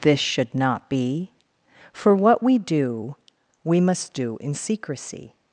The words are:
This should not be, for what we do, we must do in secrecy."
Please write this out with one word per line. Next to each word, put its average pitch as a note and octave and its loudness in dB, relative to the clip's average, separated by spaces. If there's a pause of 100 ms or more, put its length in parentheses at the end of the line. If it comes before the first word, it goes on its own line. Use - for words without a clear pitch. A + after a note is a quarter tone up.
This D3 4
should - -4
not C3 -2
be, C3+ -4 (640)
for G3+ 4
what G3+ 4
we B3+ 4
do, C3+ -2 (480)
we E3+ 4
must F3+ 0
do A#2+ -4
in C#3+ -6
secrecy." - -8 (180)